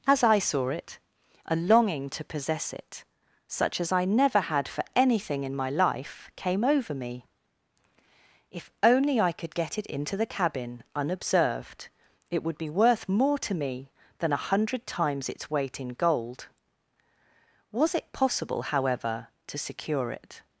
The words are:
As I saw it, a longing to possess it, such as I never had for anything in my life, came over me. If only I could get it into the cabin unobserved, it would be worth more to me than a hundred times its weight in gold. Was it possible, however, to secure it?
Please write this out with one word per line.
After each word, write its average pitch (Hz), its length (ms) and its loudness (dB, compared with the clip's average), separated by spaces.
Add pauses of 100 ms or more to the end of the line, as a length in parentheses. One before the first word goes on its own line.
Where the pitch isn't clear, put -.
As 269 160 4
I 220 160 6
saw 131 300 0
it, - 280 -6 (480)
a 165 100 0
longing 175 540 4
to - 140 -8
possess 156 500 -4
it, - 300 -14 (440)
such - 320 -2
as 175 120 -2
I 185 140 2
never 220 360 4
had 151 260 0
for - 160 -6 (120)
anything 220 480 2
in 135 120 -4
my 135 140 -2
life, 147 640 -2
came 190 280 -2
over 262 320 0
me. 123 300 -8 (1200)
If - 220 -14 (100)
only 254 400 4
I 180 100 4
could - 220 -8
get 165 240 -2
it 208 80 -6
into 147 320 -4
the 220 80 0
cabin 123 580 -4 (120)
unobserved, 147 960 0 (420)
it 175 120 0
would 160 140 -2
be 160 120 -6
worth 220 380 2
more 262 320 2
to - 140 -4
me 139 380 -4 (280)
than 156 140 2
a 139 140 -2
hundred 214 400 0
times 143 420 -2
its - 220 -10
weight 143 280 -2
in 127 100 -4
gold. 123 580 0 (1200)
Was 269 220 2
it - 180 -4
possible, 131 520 0
however, 123 640 -2 (200)
to - 100 -10
secure 135 540 -4
it? - 300 -12 (200)